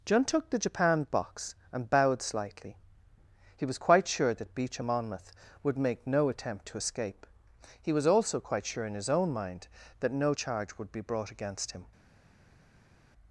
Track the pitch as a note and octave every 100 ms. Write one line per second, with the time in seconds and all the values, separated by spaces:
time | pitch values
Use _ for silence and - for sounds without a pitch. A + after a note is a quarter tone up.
0 | - A3 C4+ D#4+ - A#3+ F#3+ - F3 D#3+
1 | C#3+ G#2+ F2 - - - - B2+ A#2 C#3+
2 | C#3 B2+ - A2 G2+ - - - - -
3 | - - - - - - C3+ B2+ - F3
4 | F#3+ - C3+ A2 G#2 - B2+ - A#2+ A#2+
5 | A2+ F#2+ - - - - C#3+ C3 C3+ A2+
6 | B2+ C#3 D3 A#2 C3 G2+ - G#2+ - -
7 | G#2+ - - - _ - - - - D3+
8 | D3 G#3 G#3+ C3+ - A2 - - A2 G#2
9 | G2+ D#3 F#3 A#2 F#2+ F2+ - - - -
10 | B2+ C3+ D3 D3 - A2+ G2+ - G#2 A2
11 | G2+ A2+ G#2 A2 G#2 G2 - F#2 F2+ -
12 | _ _ _ _ _ - _ _ _ _
13 | _ - -